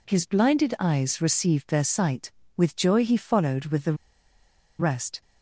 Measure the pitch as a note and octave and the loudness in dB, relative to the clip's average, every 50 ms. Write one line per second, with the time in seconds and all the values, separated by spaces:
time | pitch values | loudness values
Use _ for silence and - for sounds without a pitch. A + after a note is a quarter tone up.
0 | _ - G3+ F3+ - _ - G3 A3 C4+ D4+ D4 D4+ A#3+ B3 - F#3 F3 D3+ C#3 | _ -2 -2 -2 0 _ 0 2 2 2 4 2 0 -2 -2 -2 0 0 0 0
1 | C3+ C3 - - E3 D#3+ - - - F3+ D#3+ C#3+ - - D#3 D3 C#3+ - - - | 0 -2 -2 -2 -2 -2 0 0 0 2 0 0 0 -2 -2 0 0 -2 -2 0
2 | G3 D3+ C3 A#2+ - - _ - - - _ - F3 D#3 - - - F3+ G3 A#3 | 0 -2 -2 -4 -8 -16 _ -20 -20 -12 _ 0 0 0 0 0 0 2 2 2
3 | A#3+ A3 A#3+ G#3+ - - A#3+ G#3 E3 C#3 C3 C3+ D3 D3+ D#3 D3+ C#3+ E3 D3+ - | 2 2 0 0 0 0 0 2 2 0 -2 -2 -2 -2 -4 -2 -2 -2 -4 -4
4 | _ _ _ _ _ _ _ _ _ _ _ _ _ _ _ - E3+ D#3+ C3 B2 | _ _ _ _ _ _ _ _ _ _ _ _ _ _ _ -2 -2 -2 -2 -2
5 | - - - - _ _ _ _ | -6 -10 -12 -14 _ _ _ _